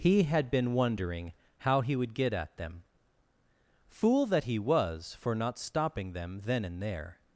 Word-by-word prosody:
He 195 +3 +7
had 155 -5 +1
been 125 -2 +2
wondering 90 -9 -1 0.2
how 135 +1 +3
he 135 +2 0
would 125 -3 -2
get 130 +1 +1
at 85 -6 -4
them; 85 +1 -10 1.1
fool 260 +6 +4
that 180 -8 +2
he 115 -3 -1
was 100 - 0
for 120 -2 -1
not 115 +2 -2
stopping 155 - -2
them 90 +3 -8
then 125 -2 0
and 90 0 -7
there! 95 -8 -6
120 Hz, 170 wpm, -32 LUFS, 90-135 Hz, 1.1 s, He